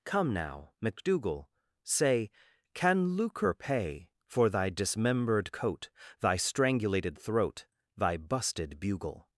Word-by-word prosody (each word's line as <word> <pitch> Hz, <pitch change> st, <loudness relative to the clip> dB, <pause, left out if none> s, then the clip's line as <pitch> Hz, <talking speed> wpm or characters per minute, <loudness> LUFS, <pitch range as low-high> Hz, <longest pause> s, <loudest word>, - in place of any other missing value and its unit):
Come, 190 Hz, -, +1 dB
now, 75 Hz, -4 st, -6 dB
Macdougall! 120 Hz, -, -1 dB, 0.4 s
Say, 120 Hz, -8 st, +3 dB, 0.4 s
Can 180 Hz, 0 st, +3 dB
lucre 215 Hz, -1 st, +1 dB
pay 90 Hz, -, -4 dB, 0.2 s
For 120 Hz, -3 st, +4 dB
thy 95 Hz, -2 st, +1 dB
dismembered 110 Hz, +1 st, +1 dB
coat, -, -, -4 dB, 0.3 s
Thy 90 Hz, -, +3 dB
strangulated 110 Hz, -3 st, +2 dB
throat, -, -, -1 dB, 0.3 s
Thy 85 Hz, -1 st, +1 dB
busted 80 Hz, -, -3 dB
bugle? 95 Hz, 0 st, -5 dB
110 Hz, 110 wpm, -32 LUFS, 90-135 Hz, 0.4 s, For